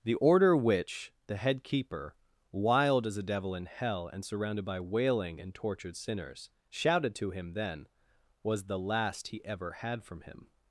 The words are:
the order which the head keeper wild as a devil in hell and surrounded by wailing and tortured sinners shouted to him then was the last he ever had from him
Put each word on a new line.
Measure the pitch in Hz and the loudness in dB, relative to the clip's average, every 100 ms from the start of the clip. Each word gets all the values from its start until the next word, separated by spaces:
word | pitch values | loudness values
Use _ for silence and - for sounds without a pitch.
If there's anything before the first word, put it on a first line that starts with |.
the | 113 | 0
order | 117 143 180 190 | 4 6 8 8
which | 160 117 95 - - - _ - | 6 6 4 2 -10 -12 _ -8
the | |
head | 101 123 131 | 0 0 0
keeper | - 139 127 80 73 _ _ _ _ | 0 -2 -2 -8 -8 _ _ _ _
wild | 95 104 127 143 131 113 | 0 4 6 6 4 2
as | 101 | -4
a | |
devil | 98 101 95 | -2 -2 -2
in | 92 | -6
hell | 90 - 120 95 85 | -8 -4 -4 -2 -4
and | 98 | -8
surrounded | 98 104 107 104 | -6 -4 -2 -4
by | 95 92 | -4 -6
wailing | 90 107 131 120 90 82 | -2 2 2 2 -2 -6
and | 92 | -12
tortured | - 110 95 90 | -6 -6 -6 -8
sinners | 82 - 101 71 - - _ _ | -10 -6 -6 -8 -12 -18 _ _
shouted | - 156 175 135 | -2 2 2 0
to | - 101 | -2 -6
him | 92 90 | -4 -6
then | 90 104 78 69 _ _ _ _ _ | -4 -4 -6 -12 _ _ _ _ _
was | 107 107 | -2 -2
the | 95 95 | -2 -4
last | 92 113 107 - - | 0 0 -2 -4 -12
he | 107 | -12
ever | - 98 87 | -10 -8 -10
had | - 113 120 | -8 -6 -6
from | - 87 | -8 -14
him | - - - _ _ | -14 -18 -20 _ _